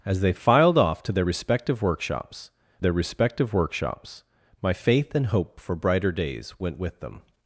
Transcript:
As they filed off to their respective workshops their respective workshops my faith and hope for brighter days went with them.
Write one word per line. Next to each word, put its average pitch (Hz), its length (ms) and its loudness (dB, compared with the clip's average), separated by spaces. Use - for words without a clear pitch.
As 98 160 -2
they 95 120 2
filed 156 440 4
off 90 260 2
to - 80 -4
their 92 140 2
respective 113 580 -2
workshops - 680 -4
their 90 140 2
respective 110 600 -2
workshops - 720 -4
my 95 100 0
faith 123 440 0
and 139 100 2
hope 95 320 -2
for - 160 -8
brighter 92 380 0
days 71 480 -6
went 85 180 -6
with 87 220 -8
them. 69 220 -14